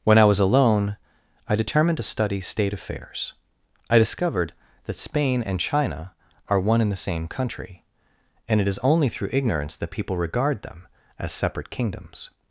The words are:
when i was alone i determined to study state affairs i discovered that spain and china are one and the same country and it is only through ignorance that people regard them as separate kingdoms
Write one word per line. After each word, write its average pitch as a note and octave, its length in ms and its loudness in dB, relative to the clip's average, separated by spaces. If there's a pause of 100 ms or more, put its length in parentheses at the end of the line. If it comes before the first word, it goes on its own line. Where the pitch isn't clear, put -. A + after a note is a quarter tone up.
when A2 140 6
i A2 80 8
was G2+ 140 6
alone G#2 580 2 (500)
i G#2+ 80 2
determined D3+ 420 0
to A#2 60 -4
study G2+ 380 0
state G2+ 320 -2
affairs - 600 -10 (540)
i A#2 120 6
discovered A2 520 0 (340)
that - 120 -6
spain C3 460 -2
and F#2+ 160 -2
china F#2 540 -2 (340)
are G2 120 2
one A2 220 2
and G#2+ 100 0
the G2 40 -4
same E2 320 -2
country - 560 -8 (680)
and G#2+ 100 4
it G2 80 2
is G2 120 0
only D3 300 2
through - 280 -4
ignorance E2 400 -2
that - 140 -6
people G2 260 -4
regard A#2+ 460 -2
them - 240 -14 (320)
as - 120 -4
separate - 380 -2
kingdoms - 640 -6 (180)